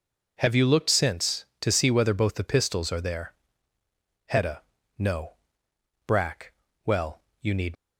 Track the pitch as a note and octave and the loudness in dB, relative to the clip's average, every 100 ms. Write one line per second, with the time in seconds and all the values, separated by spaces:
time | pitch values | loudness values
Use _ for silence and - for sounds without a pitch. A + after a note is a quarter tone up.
0 | _ _ _ - B2 B2 B2+ D3+ - - | _ _ _ -2 2 4 4 4 2 0
1 | C3+ F2 - - - _ - - C3+ A#2+ | 0 -2 -4 -6 -10 _ -2 2 2 4
2 | A2 G2 G#2+ - G2 C3+ - F#2 E2 E2+ | 2 2 0 0 0 0 0 -4 -4 -4
3 | F2+ E2 E2+ _ _ _ _ _ _ _ | -4 -6 -10 _ _ _ _ _ _ _
4 | _ _ _ C#3+ E2+ D2 _ _ _ - | _ _ _ 0 0 -8 _ _ _ -4
5 | G2+ E2 D#2 _ _ _ _ _ _ _ | -2 -2 -8 _ _ _ _ _ _ _
6 | - G#2 E2+ - - _ _ _ - G2 | 0 0 0 -8 -20 _ _ _ -2 -2
7 | D#2+ - _ _ G#2+ G2 F2 D#2+ _ | -2 -10 _ _ -4 -2 -4 -8 _